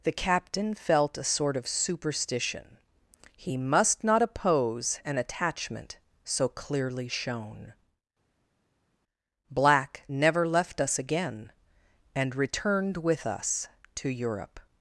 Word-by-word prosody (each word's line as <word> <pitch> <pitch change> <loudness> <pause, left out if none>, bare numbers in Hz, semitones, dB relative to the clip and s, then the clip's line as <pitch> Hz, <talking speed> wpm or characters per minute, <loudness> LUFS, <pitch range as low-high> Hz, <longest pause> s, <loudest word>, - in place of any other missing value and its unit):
The 160 - +1
captain 190 +4 0
felt 150 -7 +2
a - - -7
sort 145 -2 +2
of 125 -2 -5
superstition 155 -8 -2 0.6
he 130 - -5
must 150 - +4
not 220 +1 +5
oppose 140 - +1
an 145 -2 -4
attachment 125 - -4 0.3
so - - +1
clearly 130 -3 -4
shown. 120 -3 -6 1.8
"Black" 140 0 +4
never 160 +4 +3
left 170 +1 +1
us 135 -1 +2
again 135 -5 -4 0.6
and 135 -1 -1
returned 195 +7 0
with 165 -2 0
us - - -2 0.3
to 140 - -4
Europe. 120 -5 -5
145 Hz, 110 wpm, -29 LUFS, 130-170 Hz, 1.8 s, not